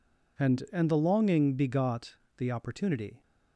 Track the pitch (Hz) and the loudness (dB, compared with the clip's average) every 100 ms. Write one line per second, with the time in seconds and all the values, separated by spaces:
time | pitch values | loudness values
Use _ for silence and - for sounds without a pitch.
0 | _ _ _ - 135 127 - 180 165 160 | _ _ _ -2 2 2 -2 -2 2 2
1 | 160 208 214 165 143 131 139 135 127 120 | 2 2 4 4 2 0 0 0 -2 -4
2 | - - _ _ 123 117 - - 202 131 | -10 -20 _ _ -4 -4 -8 -6 -2 -2
3 | 101 - _ _ _ | -6 -12 _ _ _